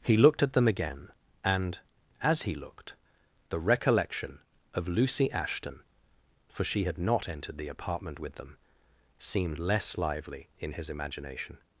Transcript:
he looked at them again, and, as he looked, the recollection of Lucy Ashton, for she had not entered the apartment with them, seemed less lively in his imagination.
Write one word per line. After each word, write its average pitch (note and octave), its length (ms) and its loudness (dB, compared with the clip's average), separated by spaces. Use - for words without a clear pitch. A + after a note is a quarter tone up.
he A2 140 6
looked C3+ 240 8
at C3+ 120 2
them A#2+ 140 4
again, D2+ 420 -2
and, F#2+ 340 0
as D#3+ 220 2
he E2+ 120 -2
looked, - 400 -14
the E2+ 100 -2
recollection G2 800 2
of F2 140 -2
Lucy C3 440 2
Ashton, - 480 -6
for - 140 -4
she G2 220 0
had D#2+ 120 -2
not G2 320 0
entered D2+ 280 -8
the D2+ 100 -6
apartment D#2 520 -6
with D2 160 -8
them, D2 220 -14
seemed F2 400 0
less F#2+ 380 0
lively D2+ 500 -4
in D2+ 140 -6
his D#2 160 -6
imagination. C#2+ 680 -8